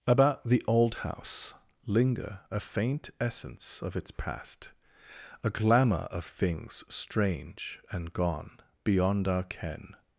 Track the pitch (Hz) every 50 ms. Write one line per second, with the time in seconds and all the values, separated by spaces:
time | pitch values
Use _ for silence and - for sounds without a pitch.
0 | _ - 123 127 135 147 139 - - 117 123 117 - - 113 117 117 117 110 -
1 | - 85 - - - - - - - - - - _ _ _ _ _ 110 101 113
2 | 127 131 123 - - - 98 95 - _ - 104 - - - - 110 123 139 151
3 | - - _ _ 123 120 - - - - 58 - - - - - - 92 90 95
4 | - - - - - - 58 53 - - - - - - - _ _ _ _ _
5 | - - - - - - - - - 110 - - 107 110 113 127 135 120 92 82
6 | 87 - - 90 - - - - 92 87 82 80 78 78 - - - _ - -
7 | - - - 113 104 98 85 69 69 80 87 - - - - - - - - 90
8 | 85 87 _ - 90 87 80 76 - - - - _ _ _ _ _ 107 98 92
9 | 90 95 101 101 95 95 92 92 90 - - - - 82 73 73 69 - - _
10 | _ _ _